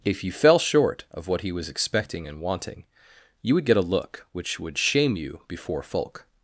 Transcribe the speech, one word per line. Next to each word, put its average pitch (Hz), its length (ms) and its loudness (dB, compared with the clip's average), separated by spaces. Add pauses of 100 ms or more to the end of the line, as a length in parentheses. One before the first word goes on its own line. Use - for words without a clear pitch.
If 98 200 0
you 92 80 -4
fell 156 260 8
short - 560 2
of 82 140 -10
what 90 140 0
he 95 100 -4
was 85 180 -6
expecting 82 580 -4
and 73 140 -12
wanting, 90 440 -6 (580)
you 117 120 2
would 170 120 2
get 117 100 6
a 90 140 2
look - 420 -4
which - 260 -6
would 80 200 -8
shame 139 380 2
you 76 300 -8
before 85 360 -6
folk. - 440 -6 (180)